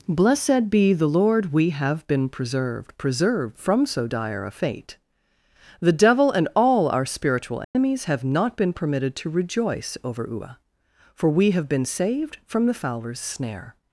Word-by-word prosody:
BlesSed 240 - +3
be 200 -2 +5
the 160 -4 +2
Lord, 195 +2 +2
we 155 +2 +4
have 150 0 -3
been 135 -3 +1
preserved 130 -1 -5
preserved 140 - -1
from 215 +10 +2
so 125 - -3
dire 110 -4 -5
a - - -9
fate. - - -6 0.8
The 175 0 +5
devil 240 - +6
and 175 - +1
all 240 0 +5
our 130 +1 0
spiritual 125 -3 -3
enemies 265 +1 -1
have 140 -5 -2
not 165 - 0
been 195 -4 +1
permitted 140 -6 -3
to 165 - -6
rejoice 185 +6 -3
over 120 -2 -6
ua; 115 -3 -11 0.5
for 160 - +1
we 190 +7 +4
have 175 -6 -1
been 140 -2 0
saved 235 - -3
from 225 +1 0
the 245 - +2
fowler's 120 - -7
snare. 110 -11 -8
160 Hz, 165 wpm, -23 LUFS, 130-215 Hz, 0.8 s, devil